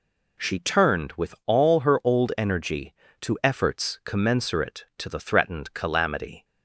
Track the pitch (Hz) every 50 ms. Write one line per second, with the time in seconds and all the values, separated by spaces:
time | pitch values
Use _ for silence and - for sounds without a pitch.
0 | _ _ _ _ _ _ _ _ - - 98 90 _ - - 196 196 151 101 85
1 | 76 69 - - 85 - - _ _ - 110 127 147 160 165 160 123 147 143 -
2 | - 123 123 123 123 113 - - 110 101 95 85 78 - 80 71 69 - _ _
3 | _ - _ _ - - 113 - - 135 135 - - 76 - - - - - -
4 | _ - - 101 101 113 123 123 - - - 82 69 - _ - - _ _ -
5 | - - 82 76 - - - 95 - - 87 78 71 - _ - - 82 78 82
6 | 82 80 73 71 - - - - _ _ _ _